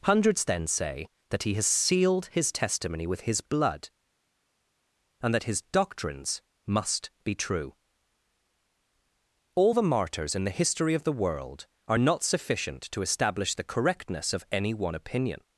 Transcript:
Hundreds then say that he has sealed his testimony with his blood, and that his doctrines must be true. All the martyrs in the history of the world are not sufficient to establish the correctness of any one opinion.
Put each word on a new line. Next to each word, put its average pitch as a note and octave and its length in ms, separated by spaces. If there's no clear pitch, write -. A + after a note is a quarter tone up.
Hundreds G#3 420
then E2+ 200
say D2+ 400
that - 140
he G#2 100
has G#2 140
sealed F#3 640
his E3 200
testimony E2 540
with F2 160
his A2+ 180
blood, C#3 500
and A#2 140
that A2+ 80
his G#2+ 180
doctrines - 800
must - 460
be G#2 100
true. D#2 400
All G#3 200
the A3 160
martyrs F2+ 460
in F#2+ 100
the F#2+ 120
history D#3+ 360
of D#3 100
the D3 140
world D2 480
are A2+ 100
not C3 280
sufficient - 680
to G2+ 100
establish G2 540
the - 80
correctness A#2 720
of F#2+ 180
any G#2 220
one F#2 220
opinion. A#2 500